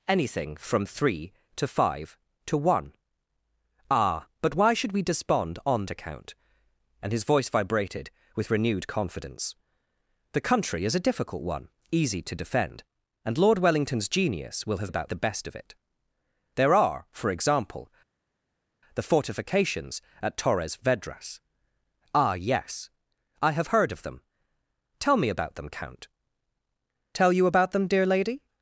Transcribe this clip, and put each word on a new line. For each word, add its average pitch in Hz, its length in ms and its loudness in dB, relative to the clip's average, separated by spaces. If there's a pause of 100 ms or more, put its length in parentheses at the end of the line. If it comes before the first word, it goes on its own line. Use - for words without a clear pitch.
anything 101 480 0
from 101 300 0
three 95 460 -2 (240)
to 143 120 -2
five 78 500 -2 (300)
to 156 100 0
one. 143 360 2 (960)
Ah, 98 380 2 (140)
but 160 140 0
why 208 180 4
should 220 200 -2
we 202 80 2
despond 135 640 0
on 117 240 2
account?" - 460 -10 (680)
And 101 100 -2
his 113 120 0
voice 143 260 2
vibrated 101 600 0 (260)
with 110 140 -2
renewed 107 380 2
confidence. 78 680 -6 (760)
"The 147 100 -2
country 170 440 0
is 120 100 0
a 180 100 -2
difficult - 360 -2
one, 78 280 -6 (220)
easy 120 300 0
to - 140 -8
defend, 85 480 -4 (420)
and 117 120 -2
Lord 202 200 4
Wellington's 151 500 2
genius 98 580 -2
will 104 120 -2
have 95 140 -6
about 80 260 -4
the 87 160 -4
best 107 240 -4
of - 80 -12
it. - 200 -18 (800)
There 139 180 4
are, 87 360 2
for - 200 -4
example, 120 640 -2 (1040)
the 113 80 -2
fortifications 113 1000 -2 (200)
at - 160 -4
Torres 90 400 0
Vedras." - 640 -4 (720)
"Ah 123 220 4
yes! 98 560 -4 (500)
I 156 120 2
have 160 160 -2
heard 202 220 4
of - 120 -10
them. 65 200 -12 (760)
Tell 285 180 4
me 139 120 2
about 85 260 -4
them, 73 140 -10
Count." - 400 -14 (1040)
"Tell 180 200 4
you 185 140 4
about 185 260 4
them, 196 140 2
dear 190 200 4
lady? 190 360 0 (180)